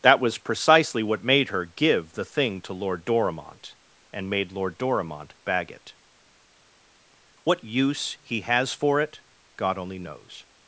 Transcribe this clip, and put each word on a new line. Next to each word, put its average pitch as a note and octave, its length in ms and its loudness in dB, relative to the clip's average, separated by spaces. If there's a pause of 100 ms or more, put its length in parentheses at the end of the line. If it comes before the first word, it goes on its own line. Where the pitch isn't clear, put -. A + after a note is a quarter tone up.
That C3 160 8
was A#2+ 180 0
precisely D3 640 4
what G#2 200 -2
made C3 260 2
her F#2 160 -2
give F2 480 0
the G2+ 120 -6
thing A2 360 -4
to - 120 -12
Lord F#2 320 -6
Dorimont F2+ 720 -4 (360)
and F#2+ 180 -8
made G2 220 -2
Lord F#2+ 260 -4
Dorimont E2+ 540 -4 (120)
bag F2+ 260 -2
it. - 240 -20 (1500)
What F3 200 0
use C3+ 580 -2
he A2+ 200 -6
has A#2+ 320 0
for C#3+ 260 2
it - 220 -4 (340)
God F#2+ 220 0
only F#2 220 -10
knows. D#2 460 -16 (220)